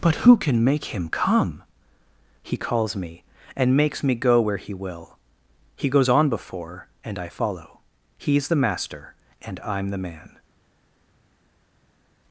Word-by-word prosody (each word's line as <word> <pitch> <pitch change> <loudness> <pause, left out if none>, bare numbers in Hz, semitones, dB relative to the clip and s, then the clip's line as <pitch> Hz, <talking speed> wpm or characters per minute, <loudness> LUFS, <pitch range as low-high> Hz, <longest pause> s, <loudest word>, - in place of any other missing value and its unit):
'But 165 -2 +3
who 245 +8 +9
can 130 - +1
make 140 +4 +2
him 90 -6 -5
come! - - +1 0.8
He - - -5
calls 110 -4 -2
me, 85 -3 -8 0.3
and 130 0 +3
makes 150 +1 +1
me 130 -3 +2
go 120 0 +4
where 105 -2 -1
he 100 - -10
will. 90 -3 -10 0.6
He 140 - -2
goes 135 -1 +4
on 150 +5 +5
before, 90 - -7
and 100 -4 -7
I 90 -1 -7
follow. - - -6 0.4
He's 145 -1 0
the 170 - +1
master, 120 - -2 0.3
and - - -9
I'm 100 -1 -4
the 100 - -5
man. 85 -4 -11
115 Hz, 145 wpm, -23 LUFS, 95-140 Hz, 0.8 s, who